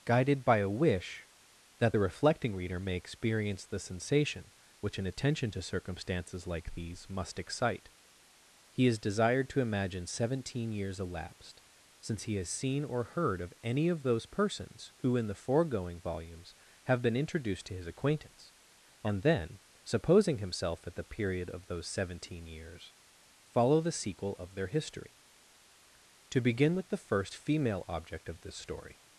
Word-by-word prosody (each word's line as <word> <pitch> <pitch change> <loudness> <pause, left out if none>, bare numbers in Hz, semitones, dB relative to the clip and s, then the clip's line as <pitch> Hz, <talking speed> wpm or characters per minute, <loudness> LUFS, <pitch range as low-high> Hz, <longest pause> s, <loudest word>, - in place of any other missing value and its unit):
Guided 130 +3 +5
by 120 -2 +8
a 100 -1 +2
wish, 100 -3 +2 0.5
that 115 -1 +4
the 110 - +3
reflecting 130 - +3
reader 90 -1 -4
may 95 -1 -2
experience 105 0 -2
the 100 - -6
sensation, 100 +12 0 0.3
which 105 0 -4
an 95 - -3
attention 130 - +1
to 95 - -6
circumstances 90 0 -5
like 85 -1 -6
these, 85 +2 -11
must 95 -2 -6
excite; - - -2 0.8
he 130 -1 +5
is 115 -3 +4
desired 115 +5 +3
to 140 - +2
imagine 100 -6 -1
seventeen 120 +1 -2
years 95 -2 -5
elapsed, 85 -3 -9 0.4
since 110 -4 -4
he 110 - -3
has 90 -4 -3
seen 135 +8 0
or 125 -3 -4
heard 155 - +1
of 90 0 -8
any 135 +8 +2
of 175 -4 +1
those 120 -3 +2
persons 205 0 -2
who 125 -3 +2
in 120 -3 +1
the 100 - -5
foregoing 110 - +1
volumes 85 +1 -9 0.3
have 130 -1 +4
been 120 -2 +3
introduced 135 - -1
to - - -8
his 90 -2 -10
acquaintance, 145 - -2 0.5
and 105 -2 -1
then, - - +3 0.2
supposing 170 - +6
himself 90 -4 -3
at - - -11
the - - -7
period 95 -4 -3
of 90 0 -11
those 85 -2 -6
seventeen 90 -3 -5
years, 80 +1 -15 0.5
follow 125 +6 +5
the 165 0 0
sequel 100 - -4
of 90 +1 -13
their 95 -1 -3
history. 155 +9 -4 1.2
To 130 - +3
begin 130 +7 +5
with 190 - -3
the 210 - -1
first 100 - -1
female 130 - +1
object 80 -2 -8
of - - -10
this - - -12
story. - - -11
105 Hz, 160 wpm, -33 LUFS, 90-130 Hz, 1.2 s, by